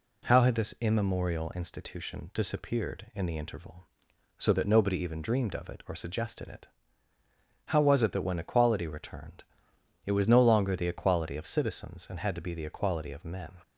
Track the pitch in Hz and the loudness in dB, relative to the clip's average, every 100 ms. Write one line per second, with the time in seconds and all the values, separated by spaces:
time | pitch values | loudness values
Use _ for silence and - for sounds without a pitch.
0 | _ _ - 123 123 117 104 - 113 110 | _ _ 4 6 6 2 -2 0 0 2
1 | 98 92 90 82 80 87 87 - - 87 | 2 2 0 0 -4 -6 -6 -8 -10 -10
2 | - 80 80 - 104 - - 120 82 - | -10 -10 -8 -2 -2 -4 -4 -4 -4 -8
3 | - 104 90 80 73 78 82 82 - _ | -12 -4 -2 -2 -6 -10 -14 -18 -20 _
4 | _ _ _ _ - 92 98 110 98 87 | _ _ _ _ 2 2 4 4 4 -2
5 | 85 80 82 131 117 73 - - - 82 | -2 -4 -2 -2 -2 -6 -8 -12 -8 -8
6 | 87 101 113 - - - - _ _ _ | -6 -4 -6 -8 -12 -14 -20 _ _ _
7 | _ _ _ _ _ _ - 156 143 139 | _ _ _ _ _ _ 0 2 4 4
8 | 107 101 90 87 82 123 120 104 82 76 | 2 0 -2 -4 0 4 4 2 -2 -8
9 | - 73 76 - _ _ _ _ _ _ | -10 -12 -14 -18 _ _ _ _ _ _
10 | - 101 101 120 120 110 98 90 87 - | -2 0 6 8 8 6 2 0 -2 0
11 | 98 87 80 71 - - 123 - - 82 | 2 2 0 -6 -2 -2 -2 -4 -10 -12
12 | - 90 104 87 85 82 76 - 98 85 | -10 -6 -4 -4 -6 -6 -8 -4 -2 -2
13 | 71 69 82 92 80 - _ | -6 -10 -8 -8 -10 -14 _